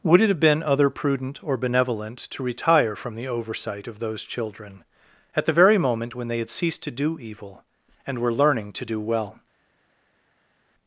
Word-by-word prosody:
Would 175 +3 +7
it 220 - +5
have 195 -5 +1
been 155 0 +5
other 140 -2 +3
prudent 140 -1 -4
or 140 -4 -1
benevolent 125 -2 -1
to - - -6
retire 125 -1 +3
from 120 0 -8
the 115 +4 -8
oversight 110 -4 -4
of 110 -3 -11
those 110 -2 -4
children 105 -5 -8 0.5
at - - 0
the - - +2
very 190 +5 +8
moment 120 - -1
when 120 -1 -6
they 120 0 -2
had 115 - -4
ceased 170 -3 +1
to - - -4
do 150 +6 -3
evil 105 -5 -14 0.4
and 135 -2 -4
were 120 0 0
learning 125 -6 +2
to 125 - -4
do 110 -2 -4
well? 110 -1 -3
120 Hz, 180 wpm, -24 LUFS, 110-145 Hz, 0.5 s, very